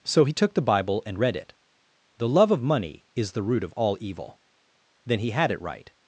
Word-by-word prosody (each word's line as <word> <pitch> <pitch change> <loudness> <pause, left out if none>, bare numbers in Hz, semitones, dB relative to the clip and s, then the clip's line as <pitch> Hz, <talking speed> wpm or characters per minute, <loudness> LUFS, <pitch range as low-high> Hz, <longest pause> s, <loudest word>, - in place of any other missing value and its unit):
So 155 -2 +5
he 145 - -1
took 205 +5 +1
the 130 - 0
Bible 100 +1 +2
and 105 0 -7
read 125 0 +2
it: - - -10 0.7
"The 115 0 -1
love 210 - +6
of 130 - 0
money 150 +2 -2
is 105 -6 -3
the 110 - -4
root 115 -1 -1
of 85 - -12
all 105 -4 0
evil." 100 -5 -11 0.7
Then 120 -2 0
he 120 +2 -3
had - - +2
it - - -5
right. - - -11
115 Hz, 225 wpm, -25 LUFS, 100-140 Hz, 0.7 s, love